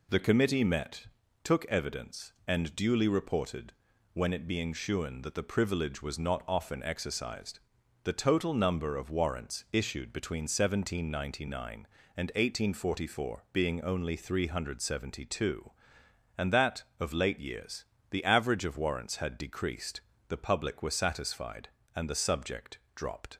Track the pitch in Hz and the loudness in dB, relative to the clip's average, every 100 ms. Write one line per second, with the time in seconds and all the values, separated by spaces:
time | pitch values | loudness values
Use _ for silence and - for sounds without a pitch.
0 | _ 95 - 113 135 135 107 82 - - | _ 2 6 6 6 6 4 4 0 -12
1 | - _ _ _ - 165 - 98 71 65 | -18 _ _ _ 2 2 4 0 0 -6
2 | 62 - - _ - 90 80 - 107 120 | -10 -14 -16 _ 0 0 0 0 2 4
3 | 110 98 - 85 67 65 58 _ _ _ | 4 2 2 -2 -2 -8 -12 _ _ _
4 | _ - 90 90 85 87 82 80 - 98 | _ 0 0 0 0 0 0 -4 0 0
5 | 76 64 76 85 80 - 110 92 78 69 | 0 -6 -6 -6 0 2 4 2 0 -2
6 | 73 71 85 90 - 90 - 69 71 80 | -6 -2 0 0 2 -2 0 -6 -6 -6
7 | 73 - 60 50 - - _ _ _ _ | -6 -6 -6 -8 -12 -16 _ _ _ _
8 | - - 135 160 170 139 92 85 76 69 | -4 0 4 4 2 2 4 2 -2 -4
9 | 69 80 80 62 - - - 110 104 71 | -2 2 2 0 -8 -12 0 0 0 -4
10 | 60 - - 82 78 - 101 101 95 87 | -6 -8 -6 -4 -2 2 2 2 -2 -2
11 | 80 73 71 - 73 67 58 57 - - | -2 -2 -4 -6 -8 -6 -8 -12 -16 -20
12 | - - 90 104 120 - 107 87 90 78 | -12 -4 -2 2 2 2 0 2 -2 0
13 | 80 - 67 57 _ 95 87 85 92 92 | -4 -4 -6 -6 _ 2 2 2 0 0
14 | 85 82 - 92 85 87 73 64 - 71 | 0 -2 0 0 2 0 -2 -4 -4 -2
15 | 65 - 65 - 104 58 - _ - - | -4 -10 -10 0 0 0 -8 _ -20 -20
16 | - _ _ - 92 117 127 - - _ | -20 _ _ -2 4 4 4 -2 -16 _
17 | 78 80 95 98 69 57 50 - - _ | -2 2 2 2 -8 -8 -10 -14 -14 _
18 | _ 95 90 113 117 110 87 69 78 65 | _ -2 4 4 4 0 0 0 -2 -2
19 | 57 - 73 62 69 - 82 57 - - | -6 -4 -4 -4 -8 -4 -4 -4 -10 -12
20 | _ _ _ 82 - 92 78 - 78 - | _ _ _ -6 2 2 0 -4 -4 0
21 | 90 - 71 - 62 53 - _ _ - | 0 0 -6 -6 -8 -8 -16 _ _ -6
22 | 78 73 - 92 117 62 - - _ - | -2 0 2 0 -2 -10 -10 -20 _ -8
23 | 69 - - | -6 -6 -14